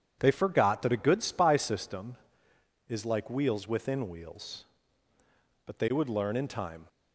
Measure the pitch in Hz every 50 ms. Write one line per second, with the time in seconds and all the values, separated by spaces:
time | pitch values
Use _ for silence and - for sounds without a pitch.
0 | _ _ _ _ - 139 - - 185 196 170 143 107 101 107 - - 123 123 110
1 | - 139 175 220 - - - - 180 160 151 139 - - 110 95 - - 104 92
2 | 98 123 123 - _ _ _ _ _ _ _ _ _ _ _ _ _ _ 120 107
3 | 101 113 113 107 101 - 117 135 147 131 107 104 98 107 113 110 - - 135 139
4 | 123 92 85 82 82 80 - - - - - - - _ _ _ _ _ _ _
5 | _ _ _ _ _ _ _ _ _ _ _ _ _ - 107 _ 117 113 127 151
6 | 156 127 110 104 101 101 107 123 143 135 - 120 98 85 82 82 82 _ _ _
7 | _ _